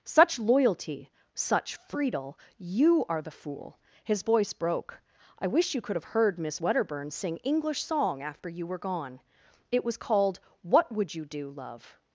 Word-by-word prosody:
Such 330 -3 +7
loyalty, 245 +4 +2 0.2
such - - 0
Friedel, 160 - -3 0.2
you 260 - +4
are 165 -1 -1
the 160 - -11
fool!" 145 -1 -11 0.3
His 210 -3 0
voice 225 -3 +3
broke. 170 0 -3 0.4
"I - - -1
wish 350 +1 +2
you 260 - -2
could 205 -4 -5
have 165 - -6
heard 215 -5 +4
Miss 155 0 -4
Wedderburn 145 -3 0
sing 165 +2 -4
English 305 +2 0
song 290 - 0
after 150 +4 -8
you 170 0 -7
were 180 +1 -5
gone. 170 -9 -6 0.5
It 245 - +2
was 235 -1 -2
called, 200 -5 +1 0.2
'What 240 - +5
would 205 -7 -2
You 160 -1 -7
do, 145 -1 -8
Love?' 130 -4 -13
185 Hz, 170 wpm, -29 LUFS, 155-245 Hz, 0.5 s, Such